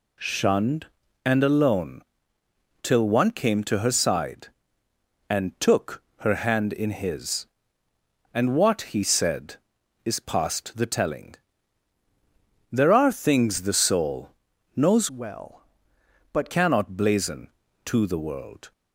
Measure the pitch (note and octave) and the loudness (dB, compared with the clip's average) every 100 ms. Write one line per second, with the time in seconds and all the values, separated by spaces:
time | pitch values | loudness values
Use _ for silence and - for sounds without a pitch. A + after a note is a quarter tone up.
0 | _ _ - - G#2 G2 A2 D3+ - _ | _ _ -8 0 2 2 0 -2 -8 _
1 | _ _ C3 C3 C#3 D3 C#3+ G2 D2 B1+ | _ _ 0 2 4 4 4 2 -2 -12
2 | _ _ _ _ _ _ _ _ - A#2+ | _ _ _ _ _ _ _ _ 0 2
3 | A2 A2 G#3 - A#2+ G#2 G#2 G#2 A#2+ - | 4 2 2 0 -2 -2 -2 -2 0 0
4 | B2 F2 C#2 - - _ _ _ _ _ | 0 0 -4 -12 -20 _ _ _ _ _
5 | _ _ _ G2+ F#2 - - G#3 - - | _ _ _ -2 -2 0 2 2 0 -18
6 | _ _ A2 G2 A#2 A2 G#2+ - G#2+ G2 | _ _ -2 0 0 0 -2 -4 -6 -4
7 | F#2+ C#2+ B1+ - - _ _ _ _ _ | -6 -6 -8 -8 -10 _ _ _ _ _
8 | _ _ _ A#2 B2 C3+ G#3+ G#3+ - G#2+ | _ _ _ -2 0 2 2 0 -4 -4
9 | G2 - F2+ C#2 C#2+ - _ _ _ _ | 0 0 0 -2 -10 -20 _ _ _ _
10 | - - - F#2+ D#2+ - - A2+ A#2 - | -6 -6 -4 -2 -2 -6 -10 -6 -4 -2
11 | E2 C2 G1+ - _ _ _ _ _ _ | -4 -4 -14 -20 _ _ _ _ _ _
12 | _ _ _ _ _ _ _ A#2 D3 A3+ | _ _ _ _ _ _ _ 2 4 6
13 | C#4 - - C#3 A#2 F#2 F#2+ - - F#2 | 4 2 2 4 2 0 -2 0 2 0
14 | D2+ C2 - _ _ _ _ - D#3 A3+ | 0 -4 -12 _ _ _ _ 0 2 2
15 | G3+ B2+ A2+ - - - _ _ _ _ | 0 -8 -12 -12 -18 -20 _ _ _ _
16 | _ _ _ D3+ C#3+ E3+ F3+ A#2 G2 F#2 | _ _ _ -4 -2 0 2 2 0 0
17 | G#2 G2+ F2+ C#2 A#1+ _ _ _ - A#2+ | 2 2 -2 -10 -16 _ _ _ -2 0
18 | G2+ E2+ D#2 C#2 A1+ G#1 - _ _ | 0 -2 -6 -8 -12 -18 -20 _ _